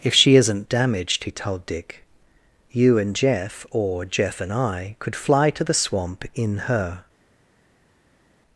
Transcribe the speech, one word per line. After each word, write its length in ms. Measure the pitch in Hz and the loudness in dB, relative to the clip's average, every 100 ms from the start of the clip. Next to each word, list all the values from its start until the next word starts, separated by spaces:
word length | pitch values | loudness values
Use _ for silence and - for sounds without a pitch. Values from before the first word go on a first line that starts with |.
"If 120 | 131 | 2
she 200 | - 143 | 4 8
isn't 320 | 131 113 101 104 | 8 6 -2 -2
damaged," 580 | 120 127 98 87 - | 0 0 -2 -4 -6
he 80 | - | -6
told 340 | - 104 92 | -8 -6 -6
Dick, 400 | - 82 - - _ _ _ _ _ _ _ | -6 -10 -10 -20 _ _ _ _ _ _ _
"you 260 | 120 127 113 | 2 4 4
and 160 | 101 | 2
Jeff, 540 | 98 135 107 98 - - | 0 0 0 -4 -12 -6
or 360 | 113 98 90 | -4 -2 -4
Jeff 340 | 92 - 95 - | -4 -2 -2 -2
and 140 | 92 | -4
I 420 | 110 123 90 95 107 | -2 -2 -4 -8 -8
could 140 | - | -8
fly 360 | - - 139 151 | -6 2 4 2
to 140 | - | 0
the 80 | 165 | -2
swamp 500 | 160 - 98 87 90 - | -2 -2 -2 -4 -8 -10
in 220 | - 110 101 92 | -4 -4 -2 -2
her." 320 | 120 87 90 _ _ _ _ _ _ _ _ _ _ _ _ _ _ _ | -2 -2 -8 _ _ _ _ _ _ _ _ _ _ _ _ _ _ _